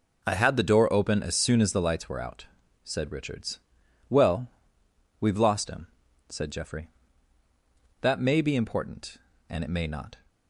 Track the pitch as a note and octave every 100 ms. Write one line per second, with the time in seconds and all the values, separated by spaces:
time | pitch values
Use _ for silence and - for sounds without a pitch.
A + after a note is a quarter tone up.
0 | _ _ - G2 B2 C3 G2+ G#2+ A2+ G2+
1 | G2+ G#2 - - - A#2+ G#2 G2+ E2+ E2+
2 | - B1+ A#1+ - - _ _ _ - -
3 | D2 D2 - - - - _ _ _ _
4 | _ C3+ A2+ F2 B2 _ _ _ _ _
5 | _ _ G#2+ G2 A2 G#2 - - - _
6 | _ _ _ - D2+ D#2+ D#2 D#2 E2 _
7 | _ _ _ _ _ _ _ _ _ _
8 | B2 C3 B2+ D#3 D3+ C3+ A2 F#2+ - -
9 | - - _ _ _ E2 D#2+ F2 D#2+ D2+
10 | - - _ _